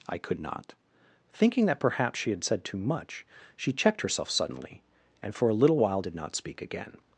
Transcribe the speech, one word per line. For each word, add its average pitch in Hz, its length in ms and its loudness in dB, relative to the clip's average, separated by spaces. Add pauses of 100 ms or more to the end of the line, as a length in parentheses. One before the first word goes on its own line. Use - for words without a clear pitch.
I 87 100 -4
could 85 220 -4
not" - 340 -10 (600)
Thinking 233 320 4
that 156 140 2
perhaps 123 400 0
she - 120 -2
had 90 120 -2
said 101 200 0
too - 140 -6
much, 107 480 -4 (300)
she - 160 -2
checked 214 300 2
herself - 280 -4
suddenly, - 520 -4 (400)
and 104 140 -8
for 120 140 2
a 110 40 4
little 147 240 6
while 98 240 2
did 87 160 -6
not 80 220 -8
speak - 260 -10
again. - 360 -10 (180)